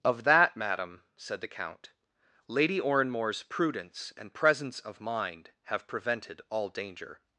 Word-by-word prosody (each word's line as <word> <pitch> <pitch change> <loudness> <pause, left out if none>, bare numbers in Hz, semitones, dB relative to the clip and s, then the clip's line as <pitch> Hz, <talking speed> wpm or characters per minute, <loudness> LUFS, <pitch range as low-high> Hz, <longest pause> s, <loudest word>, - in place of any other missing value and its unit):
'Of 120 -2 +2
that, 160 +1 +8
madam,' 95 -5 -4
said - - -8
the - - -6
count, - - -10 0.6
'Lady 155 +7 +3
Oranmore's 130 -5 +1
prudence 155 - -4
and 105 -1 -15
presence 150 -5 +3
of 105 0 -14
mind 110 -7 -5
have - - -4
prevented 120 -3 -4
all 110 -2 -3
danger. 95 -1 -10
115 Hz, 140 wpm, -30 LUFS, 100-140 Hz, 0.6 s, that